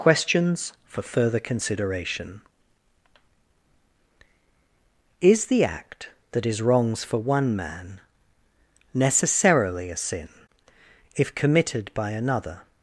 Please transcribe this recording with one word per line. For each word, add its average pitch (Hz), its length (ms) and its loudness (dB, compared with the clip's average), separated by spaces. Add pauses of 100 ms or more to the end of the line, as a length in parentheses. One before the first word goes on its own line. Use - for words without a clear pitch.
Questions 170 720 2 (140)
for - 160 -8
Further 117 380 0
Consideration. 95 1000 -6 (2750)
Is 208 280 6
the 233 180 4
act - 460 -10 (200)
that 117 160 -2
is 110 140 -2
wrongs 117 420 2
for - 140 -4
one 127 400 0
man 90 420 -10 (960)
necessarily 131 920 2
a 85 80 -10
sin 80 320 -8 (880)
if - 180 0
committed 143 600 0
by 107 160 -4
another? 110 500 -4 (220)